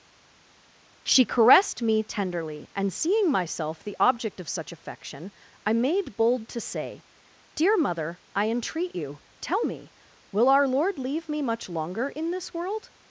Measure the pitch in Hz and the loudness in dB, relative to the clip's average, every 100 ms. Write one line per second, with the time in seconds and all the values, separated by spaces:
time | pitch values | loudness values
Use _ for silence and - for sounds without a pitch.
0 | _ _ _ _ _ _ _ _ _ _ | _ _ _ _ _ _ _ _ _ _
1 | - - 240 - 226 311 - - 226 220 | 0 2 4 4 8 8 6 -2 0 0
2 | 214 - 190 175 160 151 - - 196 - | 0 -4 -2 -2 -6 -8 -6 -2 -2 0
3 | 311 440 381 226 170 - 156 160 - - | 0 2 4 2 -2 -4 -4 -4 -8 2
4 | 208 240 214 - 170 - 156 165 - 127 | 2 2 -6 -6 -8 -8 -8 -10 -12 -12
5 | - 143 185 - - - - 233 254 381 | -12 -10 -12 -14 -20 -6 0 2 2 0
6 | 330 202 226 247 220 240 - 160 131 113 | -2 0 2 2 -2 -8 -6 -6 -6 -10
7 | - _ _ _ _ - 339 427 226 170 | -18 _ _ _ _ 0 2 4 2 0
8 | 156 175 _ 196 214 240 - 320 359 180 | -4 -6 _ -2 0 0 -2 -4 -4 -4
9 | 139 147 _ _ - 381 285 143 135 _ | -6 -8 _ _ -4 0 0 -4 -12 _
10 | - _ _ 202 262 269 277 262 359 359 | -20 _ _ 2 4 4 4 2 0 -2
11 | 262 302 - 302 269 226 - 165 160 190 | -4 -4 -4 -4 -2 -4 -4 -4 -4 -4
12 | 269 - 330 359 - 330 359 427 - _ | -4 -4 -4 -4 -6 -6 -4 -6 -8 _
13 | _ | _